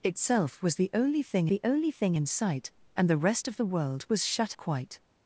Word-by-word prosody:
Itself 185 - +1
was 170 -5 +2
the 185 +3 +1
only 280 +7 +2
thing 190 - 0
the 195 +4 +2
only 300 +7 +2
thing 205 - 0
in 150 -2 +1
sight. 145 - -1 0.2
And 185 -2 +3
the 165 - +5
rest 195 - +1
of 225 - -7
the 240 - 0
world 145 -8 -3
was 215 -5 +2
shut 225 -3 0
quite. 135 -6 -6
190 Hz, 215 wpm, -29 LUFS, 160-230 Hz, 0.2 s, the